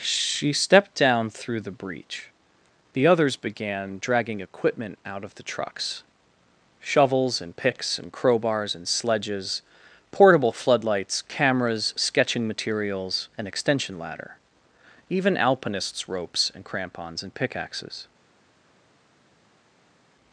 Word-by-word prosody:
She 145 - +1
stepped 195 +7 +6
down 120 -6 +4
through 115 +2 -7
the 100 -1 -10
breach; 90 -2 -11 0.7
the 130 +2 +2
others 160 -7 +5
began 100 -3 -7
dragging 115 -3 -1
equipment 90 - -4
out 100 +1 -10
of 105 - -14
the - - -18
trucks - - -6 0.8
shovels 130 -4 +3
and 85 -1 -13
picks - - -1
and 85 - -15
crowbars 110 -4 +1
and 85 +1 -14
sledges, 105 -4 -1 0.5
portable 175 - +8
floodlights, 110 -5 +1
cameras, 125 -6 +1
sketching 120 -2 +1
materials, 100 -3 -3
an 115 - -7
extension 95 - -2
ladder, 85 -1 -11 0.8
even 190 +2 +1
Alpinists' 120 -7 -1
ropes - - 0
and - - -17
crampons 85 -1 -8
and 95 -2 -14
pickaxes. - - -7
110 Hz, 110 wpm, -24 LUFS, 100-130 Hz, 0.8 s, portable